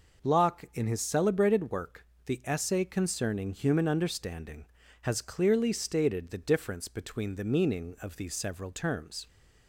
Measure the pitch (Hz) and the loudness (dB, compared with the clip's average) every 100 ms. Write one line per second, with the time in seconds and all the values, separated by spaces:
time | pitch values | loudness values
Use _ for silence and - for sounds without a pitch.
0 | _ _ 131 160 175 - - - 113 113 | _ _ 2 4 4 0 -12 -4 -2 0
1 | - 151 196 196 202 214 147 95 87 - | 0 2 2 4 4 4 0 -4 -6 -14
2 | - _ - 127 - 151 - 185 180 196 | -20 _ -6 -4 -2 -2 0 0 0 0
3 | 185 - 113 104 95 98 139 151 160 156 | 0 0 0 0 -4 0 2 4 2 2
4 | 170 - 95 82 78 78 73 _ - - | 0 -4 -8 -8 -10 -14 -18 _ -20 -6
5 | - 113 - - 185 226 233 - - 160 | -4 -4 -6 2 4 4 2 -2 -2 2
6 | 151 92 85 98 - 156 - 90 - - | 2 0 -6 -8 2 2 2 -8 -8 -10
7 | - - 104 95 104 147 175 92 85 90 | -8 -4 -4 -2 0 2 4 0 -6 -10
8 | 101 - 92 - 104 87 95 - 165 104 | -12 -8 -8 -4 -6 -6 -10 -4 -2 -2
9 | 76 - - - - _ | -6 -14 -14 -20 -20 _